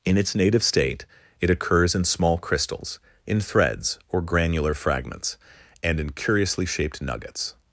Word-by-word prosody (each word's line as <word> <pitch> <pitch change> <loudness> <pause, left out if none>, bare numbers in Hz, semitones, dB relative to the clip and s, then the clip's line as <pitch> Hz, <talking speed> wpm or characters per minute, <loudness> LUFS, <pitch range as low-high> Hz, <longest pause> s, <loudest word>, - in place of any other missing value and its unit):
In 95 +1 +3
its 100 -1 +1
native 105 +3 +3
state - - +2 0.4
it 90 - +2
occurs 90 -1 +3
in 90 -2 0
small 85 -1 +3
crystals, - - -3 0.3
in 105 0 +1
threads, 100 - +1
or 90 - -1
granular 85 -3 +1
fragments, 65 -3 -3 0.5
and 85 -2 +1
in 75 -2 -5
curiously 100 -3 0
shaped - - -3
nuggets. - - -6
90 Hz, 150 wpm, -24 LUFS, 85-95 Hz, 0.5 s, In